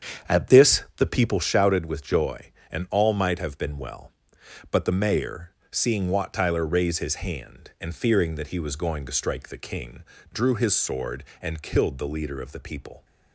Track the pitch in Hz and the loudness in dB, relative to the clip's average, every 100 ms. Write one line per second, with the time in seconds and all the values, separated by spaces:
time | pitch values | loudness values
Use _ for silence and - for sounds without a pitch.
0 | - - - 87 - 127 143 - - - | -14 -16 0 0 8 8 10 4 -4 -2
1 | - - 117 95 - 107 101 95 82 76 | 0 2 2 0 2 4 4 2 -2 -8
2 | - 87 71 57 - _ _ 82 90 101 | 0 0 0 -6 -16 _ _ -8 -2 2
3 | 110 104 92 87 80 69 73 71 62 52 | 2 4 0 0 -4 -4 -6 -6 -8 -10
4 | - _ _ _ - - - 92 92 92 | -16 _ _ _ -20 -20 -2 0 2 0
5 | 104 82 60 55 87 _ _ - 123 107 | 2 0 -2 -10 -14 _ _ -4 0 0
6 | 90 98 - - 90 82 78 87 87 82 | 0 0 -2 -2 0 0 2 2 2 0
7 | 76 - 92 73 55 57 - _ 87 - | -4 -4 -6 -8 -12 -20 -20 _ -10 -2
8 | 120 107 82 78 73 90 76 73 85 78 | 2 4 2 -2 -4 -4 -4 -4 -4 -4
9 | 65 67 - 67 - 67 - 92 58 60 | -4 -4 -4 -6 -8 -14 -10 -10 -10 -16
10 | - - - - 131 110 110 - - 65 | -20 -20 -14 -2 0 2 0 0 -2 -4
11 | 62 62 - - 85 76 - 147 95 67 | -4 -8 -12 -10 -8 -8 -2 0 0 -2
12 | 73 78 73 69 65 73 - 73 - - | -6 -4 -6 -8 -10 -12 -10 -12 -12 -18
13 | _ _ _ | _ _ _